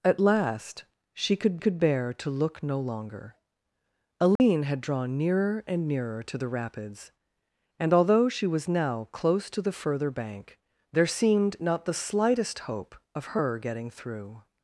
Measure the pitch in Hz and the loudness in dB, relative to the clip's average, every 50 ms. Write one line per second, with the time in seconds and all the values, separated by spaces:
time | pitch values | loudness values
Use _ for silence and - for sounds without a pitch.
0 | - 185 - - 196 202 208 220 180 120 113 107 - - - - - _ _ _ | 4 2 4 6 4 4 4 4 2 0 -2 -4 -10 -14 -16 -18 -20 _ _ _
1 | _ _ _ - - - 202 196 - 214 180 165 - 220 180 165 170 156 143 131 | _ _ _ -6 0 0 0 2 2 0 0 2 0 0 2 4 2 4 4 2
2 | 123 123 123 - - 147 139 135 151 160 156 - - 143 139 139 135 127 113 110 | 0 -4 -6 -6 -6 -6 -2 0 -2 -2 -2 -6 -4 -4 -2 -2 -4 -4 -6 -6
3 | 110 107 107 101 113 117 _ _ _ _ _ _ _ _ _ _ _ _ _ _ | -8 -10 -12 -14 -14 -16 _ _ _ _ _ _ _ _ _ _ _ _ _ _
4 | _ _ _ _ 180 180 202 214 262 233 180 156 143 139 143 135 123 - 143 131 | _ _ _ _ 4 4 6 6 6 6 6 4 2 0 -2 -2 -2 -2 -2 -2
5 | 127 123 131 139 156 175 185 190 196 202 214 220 - - 185 175 165 151 143 131 | -2 -2 -2 0 0 2 2 2 2 0 -2 -4 -4 -2 -2 -2 0 0 0 -2
6 | 123 117 110 113 113 - - 127 131 120 123 120 117 113 - - 107 104 101 - | -2 -4 -6 -8 -8 -8 -6 -4 -4 -2 -2 -4 -4 -6 -8 -10 -10 -10 -12 -14
7 | - - _ _ _ _ _ _ _ _ _ _ _ _ _ _ 170 165 175 175 | -18 -20 _ _ _ _ _ _ _ _ _ _ _ _ _ _ 2 4 6 6
8 | 175 180 214 226 240 247 - - 214 185 160 156 - - 175 175 156 135 120 113 | 6 6 6 4 4 2 0 -2 -2 0 0 0 0 0 0 0 2 0 -2 -4
9 | 110 _ - - - 165 175 202 - - - 220 185 196 - - - 156 143 139 | -6 _ -10 0 2 2 2 2 -2 -4 -6 -4 -4 -4 -6 -4 -4 -2 -2 0
10 | 147 147 123 - 117 110 104 101 95 - - _ _ _ _ _ _ _ - 160 | -2 -2 -2 -4 -8 -6 -10 -12 -14 -18 -20 _ _ _ _ _ _ _ 2 2
11 | 170 165 - - 240 220 214 208 202 202 202 - 165 170 170 170 - 180 165 - | 2 2 2 2 4 4 4 4 2 0 -2 -2 -2 -2 -2 0 -2 -4 -4 -4
12 | - - - 208 214 240 247 240 214 - - - - - 113 104 90 _ - - | -6 -2 0 2 2 2 2 0 -2 -6 -8 -10 -8 -8 -8 -8 -8 _ -18 -20
13 | _ _ _ 147 - - - 220 208 131 117 113 110 123 113 113 117 117 - - | _ _ _ -10 -10 -4 -4 -2 -2 -2 -2 -4 -6 -6 -6 -6 -8 -10 -12 -12
14 | - 123 113 107 101 101 113 110 _ _ _ _ | -10 -10 -10 -10 -10 -14 -16 -20 _ _ _ _